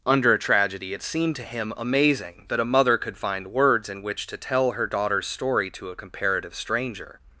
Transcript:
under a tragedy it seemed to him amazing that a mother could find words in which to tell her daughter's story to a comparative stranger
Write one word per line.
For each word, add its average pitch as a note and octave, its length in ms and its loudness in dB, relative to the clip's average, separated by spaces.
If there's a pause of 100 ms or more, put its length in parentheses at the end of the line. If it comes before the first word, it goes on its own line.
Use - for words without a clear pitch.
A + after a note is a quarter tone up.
under B2+ 300 6
a G#2 60 4
tragedy G2 560 0
it - 80 -10
seemed E3 320 -2
to B2 80 -10
him A2 340 -6
amazing B2 720 0
that A#2+ 120 0
a A#2 60 2
mother B2 320 4
could A2+ 200 -8
find G2 360 -6
words B2 340 4
in G2 140 -8
which G#2 260 -6
to G#2 100 -10
tell C3 340 0
her A2 160 -4
daughter's G2+ 400 0
story A#2+ 440 -2
to - 180 -10
a F2+ 60 -10
comparative F#2 600 -4
stranger A2+ 680 -6 (200)